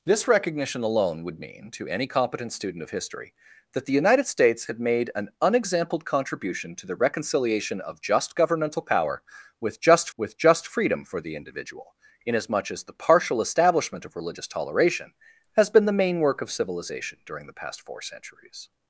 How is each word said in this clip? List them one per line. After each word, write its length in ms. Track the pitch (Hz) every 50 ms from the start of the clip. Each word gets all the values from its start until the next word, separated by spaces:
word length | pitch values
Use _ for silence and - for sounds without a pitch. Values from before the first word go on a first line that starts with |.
| _
This 240 | 160 202 220 -
recognition 540 | - 233 196 - 180 156 147 139 - - 131
alone 420 | 117 110 113 110 98 87 80 80 82
would 160 | 90 82 80
mean, 300 | - - - - 67 - -
to 140 | - 104
any 200 | 65 82 101 135
competent 440 | 127 - 135 123 120 - - 123 113
student 300 | - - - 95 87 85
of 80 | 78 -
history, 460 | - - - - - - 60 - _ _ _ - - - _ _ _
that 120 | 131 -
the 80 | - 135
United 320 | 143 156 196 247 269 254
States 400 | - - - 135 117 117 - -
had 140 | - 117 113
made 320 | 120 120 120 120 120 - -
an 160 | 104 104 - _ _ -
unexampled 640 | 185 226 254 233 180 185 170 170 170 - 156 -
contribution 720 | - - 139 131 - 156 139 - 92 85 - - 85 85
to 100 | - -
the 80 | 92 90
reconciliation 840 | 92 117 147 - 165 147 - - 143 127 117 110 104 - - 110 95
of 220 | 85 80 80 _
just 340 | - - 101 120 - - -
governmental 480 | - 165 156 170 160 156 151 151 165
power 420 | - - 113 90 80 73 69 - _ - - - - - _ _
with 220 | 113 104 - -
just 280 | - 160 165 165 - - -
with 220 | - 107 98 - -
just 280 | - 160 165 - -
freedom 380 | - - 240 214 135 85 73 69
for 160 | - - 87
the 160 | 78 82 78
individual, 580 | 76 73 67 64 71 67 - - 64 - - _ _ _ - _ _ _
inasmuch 460 | 120 117 110 104 - 107 101 95 -
as 140 | 92 87 -
the 100 | - -
partial 480 | - - - 160 175 - - 143 113
establishment 640 | 101 - - - 165 180 170 156 - - - 87 -
of 100 | - _
religious 300 | 87 82 85 82 - -
toleration 640 | - - 82 73 67 80 104 160 175 - - - - _ _ _ - - _ _ _ _
has 120 | - 208 208
been 160 | - 220 208
the 80 | 208
main 280 | 202 196 190 180 175 170
work 200 | 156 139 131 -
of 100 | 123 110
civilization 680 | - - 110 90 90 85 82 - 71 64 - - - _ _
during 200 | - 78 76 76
the 140 | 73 76 -
past 220 | - 67 - -
four 180 | _ - 65 -
centuries. 680 | - - - - - - - - - - - - - _ _ _ _